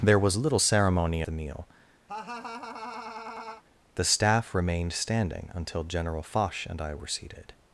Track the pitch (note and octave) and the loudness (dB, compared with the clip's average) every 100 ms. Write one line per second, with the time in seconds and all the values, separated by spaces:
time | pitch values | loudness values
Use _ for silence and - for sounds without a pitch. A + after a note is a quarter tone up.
0 | G#2 G#2 G2+ G2+ D3+ A#2+ - G#2+ G2 F2+ | 8 8 6 4 2 2 4 6 6 4
1 | E2+ E2 D#2+ D#2+ D2+ - - _ _ _ | 2 0 -2 -4 -6 -10 -14 _ _ _
2 | _ G#3+ G#3+ A#3+ A#3+ A#3 A#3+ A#3 A#3 A3+ | _ -12 -10 -12 -10 -12 -12 -12 -12 -12
3 | A#3 A3+ A3+ A3+ A3+ A3+ _ _ _ - | -12 -12 -12 -12 -14 -16 _ _ _ -4
4 | F2+ - G#2+ A2+ - F#2+ F2 E2+ F2 - | 0 4 4 4 2 -2 0 0 -2 -4
5 | - A2+ F#2 - - F2 D#2 E2+ E2 E2+ | 0 0 0 -2 -8 -8 -6 -6 -4 -4
6 | E2 D#2+ D#2+ A2 G2 - - E2+ D2+ D2 | -2 -4 -2 0 0 -2 -10 -6 -6 -8
7 | C#2+ - - - - - _ | -8 -8 -8 -16 -18 -20 _